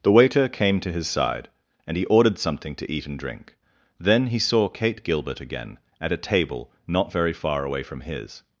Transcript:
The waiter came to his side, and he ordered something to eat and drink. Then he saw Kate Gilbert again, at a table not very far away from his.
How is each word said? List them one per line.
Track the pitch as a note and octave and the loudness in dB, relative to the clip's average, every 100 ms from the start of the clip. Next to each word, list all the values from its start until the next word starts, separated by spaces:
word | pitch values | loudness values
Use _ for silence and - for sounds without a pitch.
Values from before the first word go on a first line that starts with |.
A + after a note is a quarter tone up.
The | G2+ | 8
waiter | G#2+ B2+ C#3+ C3 | 8 8 4 0
came | - G2+ G2 | 2 2 2
to | F#2 | -2
his | E2+ D#2+ | -4 -4
side, | - B1 B1 - _ _ _ | -2 -2 -2 -12 _ _ _
and | - | -6
he | E2 | -4
ordered | - A2 A#2 F#2+ | 4 6 6 2
something | E2+ D2 D#2 | -4 -4 -8
to | D2 - | -10 -8
eat | D2+ | -8
and | C#2+ C#2 | -8 -10
drink. | C2+ A#1 - _ _ _ _ _ | -10 -12 -18 _ _ _ _ _
Then | F2+ A2+ B2+ | 2 2 2
he | A2+ | -2
saw | - A#2 G2+ | 0 2 0
Kate | - A2+ A2+ | -2 -4 -4
Gilbert | - D#2 C#2 C2+ | -4 -2 -4 -10
again, | C2 C2+ A1 A1+ _ _ | -10 -10 -10 -16 _ _
at | E2 | -4
a | E2+ | -4
table | - G2 D#2 B1 A#1 _ - | 0 0 0 -6 -10 _ -4
not | F2 E2 | -2 -2
very | F#2 E2+ | -2 -2
far | E2 D#2 C#2+ | -2 -4 -2
away | C#2 C#2 | -4 -6
from | C2+ C#2 | -8 -12
his. | C2 C#2 G#1 - _ _ | -10 -10 -10 -18 _ _